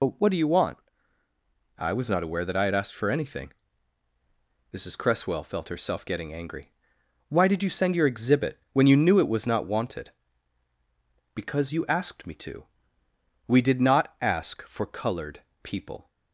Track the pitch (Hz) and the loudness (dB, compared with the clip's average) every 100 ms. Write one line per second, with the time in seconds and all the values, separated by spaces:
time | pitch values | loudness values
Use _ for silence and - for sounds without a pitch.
0 | 135 - 208 185 156 175 156 - _ _ | -2 2 0 2 2 4 2 -4 _ _
1 | _ _ _ _ _ _ _ - 80 107 | _ _ _ _ _ _ _ -6 -4 -2
2 | 117 92 82 85 87 92 101 98 98 - | -2 -2 -2 -4 -2 -2 0 0 -4 -4
3 | 104 143 143 69 67 _ _ _ _ _ | -2 -2 -4 -10 -14 _ _ _ _ _
4 | _ _ _ _ _ _ _ 98 92 - | _ _ _ _ _ _ _ -12 -8 -2
5 | 123 110 - 82 - 92 - 87 - 87 | 0 0 -2 -6 -4 -8 -8 -8 -4 -6
6 | - 87 80 80 85 - - _ _ _ | -6 -6 -6 -10 -10 -12 -16 _ _ _
7 | _ _ _ 156 190 196 190 - 185 175 | _ _ _ 2 2 2 -2 0 0 2
8 | 147 110 117 143 76 - _ 135 139 143 | 0 0 2 2 2 -12 _ 4 6 8
9 | 165 202 98 110 - 113 87 107 117 - | 6 4 4 0 0 -2 0 -4 -4 -10
10 | - _ _ _ _ _ _ _ _ _ | -14 _ _ _ _ _ _ _ _ _
11 | _ _ _ - - 143 139 156 - 165 | _ _ _ -12 -4 -4 -2 -2 -2 -2
12 | - - - - - - - _ _ _ | -4 -10 -14 -12 -12 -14 -18 _ _ _
13 | _ _ _ _ - 127 127 127 131 139 | _ _ _ _ 4 4 6 4 4 4
14 | - _ 117 85 - - - - 101 - | 2 _ -2 -2 -6 -10 -14 -8 -8 -4
15 | 120 87 76 73 _ _ - 101 - - | -4 -4 -8 -12 _ _ -10 -10 -8 -16
16 | _ _ _ | _ _ _